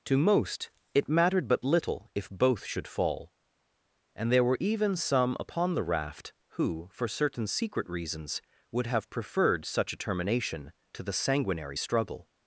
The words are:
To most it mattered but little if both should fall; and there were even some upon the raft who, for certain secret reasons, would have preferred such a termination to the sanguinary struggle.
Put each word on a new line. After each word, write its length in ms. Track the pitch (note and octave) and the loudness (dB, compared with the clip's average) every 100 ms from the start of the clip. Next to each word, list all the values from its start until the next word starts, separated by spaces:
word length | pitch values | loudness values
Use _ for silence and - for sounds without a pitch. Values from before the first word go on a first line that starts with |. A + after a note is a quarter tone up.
To 120 | - C3+ | 2 2
most 540 | F3 F#3+ F#2 - - _ _ | 6 4 2 -6 -12 _ _
it 140 | C#3 - | 0 2
mattered 400 | D#3+ F3 F#3 A#2+ | 4 4 2 2
but 160 | A#2+ | 0
little 460 | C3 E3 - D2 - | 4 2 2 -4 -4
if 140 | - - | -6 -6
both 360 | F#2+ C3 A#2 | 2 4 4
should 220 | - F2+ D#2 | -2 -6 -4
fall; 460 | - F2 C#2 - _ _ _ _ _ _ _ _ | 0 0 0 -8 _ _ _ _ _ _ _ _
and 160 | - A#2 | -4 2
there 120 | B2+ | 4
were 140 | B2 C3 | 4 2
even 360 | G3 G#3+ G#3 | 0 0 0
some 420 | F3+ - C3+ B2+ - | 0 2 2 2 0
upon 360 | - - F3+ | -4 -2 0
the 80 | D#3 | 0
raft 500 | E2 D#2+ D2+ - - _ _ | 0 0 -2 -10 -18 _ _
who, 340 | - C3 D#2+ F2+ | -2 -2 -2 -8
for 160 | - A#2 | -6 -4
certain 380 | - D3 - | 0 -2 0
secret 420 | G#2+ - A3 - - | -4 -2 -2 -2 -4
reasons, 540 | F2 E2 D#2+ D2+ - _ _ _ | -4 -4 -8 -8 -10 _ _ _
would 140 | A#2 A2+ | -4 0
have 240 | A#2+ - | -2 -2
preferred 560 | - - - E3 E2+ - | -8 -4 0 2 2 -2
such 260 | - G2+ | -2 -2
a 60 | - | -4
termination 760 | - F#2 F2+ A#2+ - D#2 C#2+ - _ | -2 -2 0 -2 -2 -8 -10 -18 _
to 100 | - | -10
the 80 | G2 | -6
sanguinary 680 | - - C#3 G#2 E2 C#2+ C#2 | -2 0 0 0 -2 -4 -8
struggle. 540 | - A#2 A2 C2+ - _ | 0 0 0 -8 -12 _